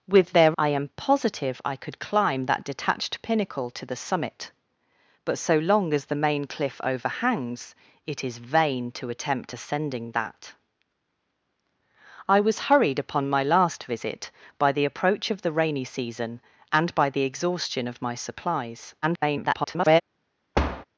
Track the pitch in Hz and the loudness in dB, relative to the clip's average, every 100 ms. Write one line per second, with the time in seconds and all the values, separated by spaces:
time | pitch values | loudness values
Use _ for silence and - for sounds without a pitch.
0 | - 190 175 175 160 160 151 143 143 - | 6 6 6 6 6 6 0 0 -2 -6
1 | - 277 156 - 135 123 - 135 - - | 0 2 0 -2 -6 -4 -8 -8 -10 -12
2 | - 208 190 135 131 - - 139 - - | -2 0 2 0 -2 -2 -4 -4 -2 -2
3 | - - - 226 196 - 123 - 127 123 | -4 -8 -2 0 0 -4 -8 -8 -10 -8
4 | - 180 123 _ - _ _ _ _ _ | -4 -4 -4 _ -18 _ _ _ _ _
5 | _ _ - 120 - 160 165 214 175 147 | _ _ -6 -4 2 2 4 2 2 -2
6 | - 147 151 147 143 - 139 - 131 131 | -2 -2 0 0 -4 -4 -4 -2 -4 -2
7 | 123 - 240 202 120 120 - _ _ _ | -4 -2 -2 -2 -4 -8 -12 _ _ _
8 | - 147 131 117 120 156 156 127 120 - | -10 -6 -6 -8 0 2 2 -2 -6 -8
9 | 123 120 143 127 - 117 - 147 151 127 | -8 -6 -2 -4 -4 -14 -6 -4 -4 -6
10 | 117 113 107 - - _ _ _ _ _ | -4 -4 -4 -12 -20 _ _ _ _ _
11 | _ _ _ _ _ _ _ _ _ _ | _ _ _ _ _ _ _ _ _ _
12 | - - - 202 208 214 - 285 180 131 | -20 -10 2 4 4 0 4 4 6 0
13 | - 147 139 139 139 175 180 - - 117 | -2 -2 2 0 4 4 4 0 -6 -4
14 | 110 - - _ - _ 143 139 143 - | -4 -8 -14 _ -20 _ 2 4 0 2
15 | 185 208 - 196 175 156 160 143 127 - | 0 0 -2 -4 -2 0 0 -2 -4 -6
16 | 120 117 117 120 _ _ _ 156 165 - | -6 -6 -8 -8 _ _ _ 0 2 2
17 | 143 139 135 135 175 180 - - 120 120 | 0 0 -2 -2 -4 -2 -4 -4 -6 -6
18 | 123 120 - - 175 160 120 117 - _ | -8 -6 -10 -8 -4 -4 -4 -12 -18 _
19 | 156 175 151 139 - - - 165 170 160 | -2 0 0 0 -2 -2 -4 0 4 4
20 | _ _ _ _ _ - - - - | _ _ _ _ _ -2 -2 -6 -16